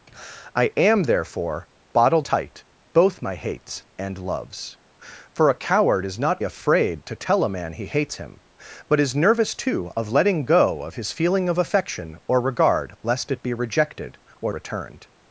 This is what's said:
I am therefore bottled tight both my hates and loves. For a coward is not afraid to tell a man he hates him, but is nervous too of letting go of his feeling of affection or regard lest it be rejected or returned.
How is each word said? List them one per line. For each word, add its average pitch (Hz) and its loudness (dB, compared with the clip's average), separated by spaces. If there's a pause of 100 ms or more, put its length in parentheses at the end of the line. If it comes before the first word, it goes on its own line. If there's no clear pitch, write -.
(540)
I 131 2
am 196 4
therefore 85 -2 (260)
bottled 139 4
tight - -4 (260)
both 190 4
my 95 -4
hates - -8 (120)
and 98 -6
loves. 80 -8 (580)
For 156 4
a 135 4
coward 135 2
is 98 -6
not 156 0
afraid 104 0
to - -10
tell 185 0
a 113 0
man 87 -6
he 104 -8
hates 147 -4
him, 60 -14 (480)
but 139 4
is 131 0
nervous 208 2
too 104 -4
of 110 -4
letting 160 2
go 113 4
of 78 -10
his 113 -8
feeling 180 0
of 175 0
affection 90 -4
or 123 2
regard 123 0
lest 117 -2
it - -4
be 123 -4
rejected 117 -4 (240)
or 107 -4
returned. 78 -10 (220)